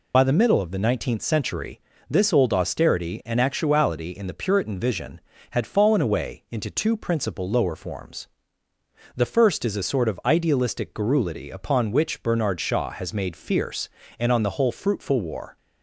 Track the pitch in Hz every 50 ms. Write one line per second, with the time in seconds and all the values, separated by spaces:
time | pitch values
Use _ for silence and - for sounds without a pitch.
0 | _ _ - 131 131 131 143 175 233 240 180 113 92 82 90 92 101 113 131 120
1 | - 131 117 104 - - 160 156 - - - 78 - 57 - _ _ _ _ _
2 | _ _ 123 175 214 - 175 143 131 113 107 92 90 - - - 165 160 107 87
3 | 87 82 85 - - 110 117 120 123 139 - - 165 147 147 151 147 98 82 73
4 | 80 87 87 - 101 90 85 - - - 196 202 151 107 101 90 104 127 110 90
5 | 76 67 67 - _ _ _ - - _ - 123 117 - - 202 208 214 220 190
6 | 147 110 101 87 71 64 60 - _ _ 120 110 - 107 - - - 214 226 214
7 | - - 175 151 - 110 87 - 92 95 110 123 104 87 80 - - 87 76 -
8 | - - 127 - - _ _ _ _ _ _ _ _ _ _ _ _ _ _ _
9 | - - _ 123 123 - - 226 233 208 - - - 117 95 104 90 - - 135
10 | 123 113 98 - - 123 151 175 165 165 147 127 123 117 - - 104 - _ -
11 | 104 110 139 143 107 85 78 - 67 71 - 92 - - 143 127 117 107 104 139
12 | 160 - - - _ 113 117 113 110 101 95 - - - 127 95 73 64 - -
13 | 95 85 90 104 95 92 85 - - - 196 147 80 - - - - - _ -
14 | - - - - 117 120 123 117 107 101 - - 135 123 - - - 196 202 -
15 | - - 139 120 92 80 73 62 - - - _ _ _ _ _